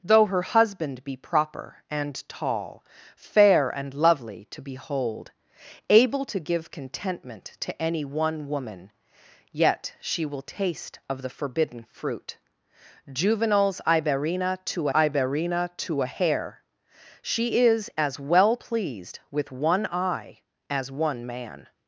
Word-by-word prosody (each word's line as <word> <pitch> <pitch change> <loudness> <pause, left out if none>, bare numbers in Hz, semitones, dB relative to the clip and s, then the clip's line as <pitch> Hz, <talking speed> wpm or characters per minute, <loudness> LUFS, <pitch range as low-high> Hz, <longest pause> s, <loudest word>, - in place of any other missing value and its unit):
Though 215 +3 +8
her 190 -3 0
husband 180 - +2
be 135 -1 -6
proper 155 +3 -2
and 145 -2 -4
tall, - - -5 0.3
fair 195 -10 +6
and 140 -1 -6
lovely 140 -9 +2
to - - -11
behold, 130 -3 -5 0.6
able 255 +5 +7
to 200 - -4
give 170 0 -3
contentment 135 - -7
to - - -5
any 160 -1 -1
one 155 +1 -2
woman, 110 -10 -6 0.6
yet - - +1
she 165 - -1
will 145 -2 -6
taste 180 +4 -5
of 135 -1 -5
the 130 - -5
forbidden 125 -3 -3
fruit: - - -7 0.7
Juvenal's 200 - +2
Iberina 165 +4 +1
to 160 -5 -1
Iberina 155 +4 +1
to 145 -6 -1
a - - 0
hair, 160 +4 -2 0.6
she 235 +1 +1
is 225 -3 +4
as 145 -4 0
well 180 +11 +5
pleased 175 - -5
with 145 -1 -3
one 160 +10 +1
eye 180 +1 -3 0.3
as 135 -2 -2
one 140 -3 -2
man. 120 -1 -9
155 Hz, 125 wpm, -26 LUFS, 135-185 Hz, 0.7 s, Though